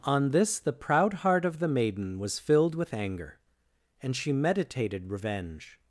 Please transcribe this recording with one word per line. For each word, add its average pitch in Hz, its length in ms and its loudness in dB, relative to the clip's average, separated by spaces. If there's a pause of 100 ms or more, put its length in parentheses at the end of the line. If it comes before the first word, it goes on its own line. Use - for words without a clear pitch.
On 139 280 2
this 185 260 2
the - 160 -2
proud 175 480 2
heart 180 240 2
of 160 140 -4
the 170 80 0
maiden 104 500 0
was 98 220 -4
filled 156 340 4
with 165 180 -4
anger, 95 460 -6 (640)
and 127 140 -4
she 147 180 -4
meditated 131 800 -2
revenge. 95 640 -6 (140)